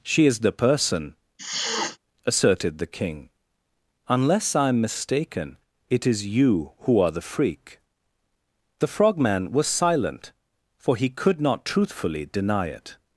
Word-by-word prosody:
"She 160 - +4
is 130 -6 +4
the 115 - +2
Person," 120 - +1 1.1
asserted 75 - +2
the - - -5
King. 75 -5 -7 0.8
"Unless 140 +14 +3
I 140 -3 +3
am 120 -2 +2
mistaken, 110 - -3 0.3
it 125 0 0
is 105 -5 +1
you 105 - +2
who - - +3
are - - +3
the - - -8
Freak." - - -4 1.0
The 150 - +1
Frogman 130 - +2
was 150 +3 +2
silent, 170 -4 0 0.4
for - - 0
he 130 0 0
could 180 +6 0
not 145 -5 0
truthfully 85 - -2
deny 100 +1 -2
it. - - -13
125 Hz, 130 wpm, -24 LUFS, 100-150 Hz, 1.1 s, She